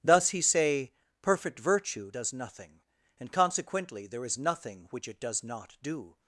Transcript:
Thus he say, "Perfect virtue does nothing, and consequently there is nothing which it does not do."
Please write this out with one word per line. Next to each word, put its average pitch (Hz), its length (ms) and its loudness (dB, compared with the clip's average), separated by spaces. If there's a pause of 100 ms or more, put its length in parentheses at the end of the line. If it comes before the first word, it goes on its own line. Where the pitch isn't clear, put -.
Thus 175 260 6
he 180 120 -2
say, 147 520 2 (280)
"Perfect 190 380 0
virtue 117 520 -2
does 120 240 -6
nothing, 98 480 -12 (380)
and 123 140 -12
consequently 180 720 0
there 120 180 -6
is 120 140 -4
nothing 117 520 -4
which 123 180 -8
it 107 120 -14
does 117 220 -4
not 117 400 -10
do." 135 340 -8 (120)